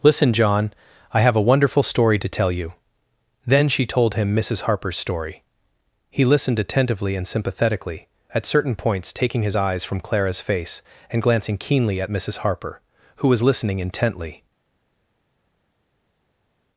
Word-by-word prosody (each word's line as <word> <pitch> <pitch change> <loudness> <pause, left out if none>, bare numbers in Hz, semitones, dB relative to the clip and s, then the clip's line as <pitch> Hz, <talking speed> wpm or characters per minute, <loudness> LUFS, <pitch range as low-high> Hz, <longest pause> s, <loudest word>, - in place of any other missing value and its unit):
"Listen, 150 -4 +7
John, 105 -1 +1 0.4
I - - +2
have 125 -2 +4
a 110 0 +1
wonderful 140 +2 +4
story 115 -5 +3
to 95 - -5
tell 95 -1 0
you." 90 -1 -7 0.7
Then 140 +4 +4
she 130 -2 +1
told 115 -2 0
him 105 -1 -1
Missus 110 -2 +2
Harper's - - -2
story. 80 -2 -4 0.7
He 135 - +1
listened 130 -3 +3
attentively 105 -3 -1
and 95 -1 -3
sympathetically, 110 -5 -2 0.3
at - - -2
certain 145 -5 +2
points 100 -2 -2
taking 120 -2 -2
his 105 0 -1
eyes 95 -2 0
from 95 - -5
Clara's 95 -4 -1
face 90 -4 -2 0.3
and 115 - -2
glancing 115 -3 +1
keenly 110 -6 -1
at 95 - -5
Missus 100 -2 -1
Harper, - - -5 0.4
who 135 - 0
was 120 -2 +3
listening 110 -7 +3
intently. 90 -3 -4
110 Hz, 145 wpm, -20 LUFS, 95-125 Hz, 0.7 s, Listen